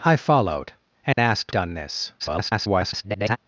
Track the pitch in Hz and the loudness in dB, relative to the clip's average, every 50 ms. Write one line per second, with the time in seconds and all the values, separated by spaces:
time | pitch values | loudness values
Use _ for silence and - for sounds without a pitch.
0 | - 165 160 143 - - 151 135 107 90 76 71 69 - - _ _ _ _ _ | 6 4 4 4 4 4 4 4 4 2 -2 -4 -6 -10 -18 _ _ _ _ _
1 | _ - 135 - 117 117 107 - - - - 101 90 85 85 80 76 - - - | _ 0 2 2 4 2 2 0 -2 -4 -2 -2 -2 -2 -6 -8 -10 -10 -8 -10
2 | - - _ _ - - 78 85 - - 113 104 - 104 98 90 90 - - - | -10 -10 _ _ -8 -4 -4 -4 -2 0 -2 -2 2 2 2 2 2 0 -4 -10
3 | - 98 107 95 104 104 120 - _ | -6 -8 -4 -2 0 -2 -2 -2 _